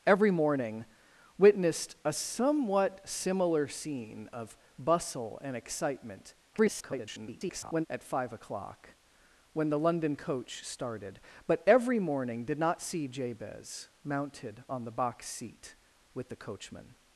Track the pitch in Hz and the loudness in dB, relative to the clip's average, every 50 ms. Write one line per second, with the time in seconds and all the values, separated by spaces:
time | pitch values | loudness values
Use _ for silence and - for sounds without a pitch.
0 | _ - 202 185 214 208 185 165 151 147 147 135 123 110 110 110 117 - - - | _ 6 6 8 8 4 6 4 4 4 2 2 0 -2 -4 -8 -10 -12 -18 -20
1 | - - - - - - _ - 185 208 208 202 180 165 156 - - - - - | -20 -20 -20 -20 -20 -20 _ 10 10 10 10 8 2 2 2 0 -8 -8 -12 -4
2 | _ 151 156 - - - - - 233 277 302 302 262 202 190 196 196 185 - - | _ -2 -2 -2 -6 -6 -2 0 2 2 2 2 2 2 2 2 2 2 -2 -6
3 | - - - - - 185 190 190 180 175 165 151 143 123 - - - 156 147 127 | -12 -10 -8 -4 -2 0 2 2 2 4 4 2 2 0 -4 -8 -6 -6 -6 -6
4 | 113 107 110 107 107 - - 120 113 107 - - - _ _ - 131 160 165 170 | -6 -10 -12 -12 -14 -12 -10 -10 -10 -12 -14 -20 -20 _ _ -4 2 2 2 2
5 | - - - 139 117 107 - - - 139 127 113 - - - - 175 147 135 - | 2 -6 -8 -6 -8 -8 -8 -10 -8 -8 -8 -8 -8 -8 -6 -4 -2 -2 -4 -4
6 | - 113 95 - - - - _ _ _ _ - 220 208 - - - - 143 123 | -10 -14 -14 -14 -16 -20 -20 _ _ _ _ 4 4 4 4 -2 -8 -8 -8 -6
7 | 110 101 - 107 110 - 113 - - 180 - - - - 165 160 160 - - 123 | -6 -8 -10 -10 -10 -12 -10 -6 -8 -6 -6 -8 -8 -2 -2 -2 0 -2 -6 -8
8 | - - 160 135 127 117 117 - - - 120 101 95 101 - - - - - _ | -6 -4 -2 -2 -2 -4 -8 -12 -8 -8 -6 -6 -6 -10 -12 -16 -20 -20 -20 _
9 | _ _ _ _ _ _ _ _ _ _ _ 160 156 156 151 147 156 170 170 170 | _ _ _ _ _ _ _ _ _ _ _ -2 0 0 0 2 2 2 2 2
10 | 160 151 147 - - - 147 127 117 - - - - - - - 139 120 113 104 | 0 -2 -2 -2 -4 -4 -4 -4 -4 -8 -14 -12 -12 -12 -8 -8 -6 -6 -6 -8
11 | 101 95 101 - - - - - - - 165 - - 190 226 254 233 247 247 220 | -10 -12 -14 -16 -20 -20 -20 -12 0 0 0 4 8 8 8 8 8 4 2 2
12 | 185 160 143 135 127 123 113 117 120 151 151 147 165 165 175 - - - - 170 | 2 0 0 0 -2 -2 -4 -6 -4 -4 -2 2 2 0 0 0 -6 -6 -4 -4
13 | 147 131 123 139 127 123 117 110 107 101 113 110 - - - - - - _ _ | -4 -4 -4 -4 -4 -4 -6 -8 -10 -12 -10 -14 -14 -14 -14 -14 -16 -18 _ _
14 | _ 143 143 139 143 143 - - - 113 101 123 127 - 135 127 117 120 113 139 | _ -4 -2 -2 -2 -4 -8 -10 -12 -12 -12 -12 -10 -8 -8 -6 -6 -6 -2 -2
15 | 127 120 110 - - - - - 127 107 82 _ - - - _ _ _ _ _ | -2 -2 -2 -6 -12 -12 -10 -10 -10 -12 -14 _ -20 -20 -20 _ _ _ _ _
16 | _ _ _ 131 123 - 113 - - - 101 95 - - - 87 - - - _ | _ _ _ -10 -8 -8 -12 -12 -10 -12 -10 -10 -12 -14 -14 -16 -16 -18 -20 _
17 | _ _ _ | _ _ _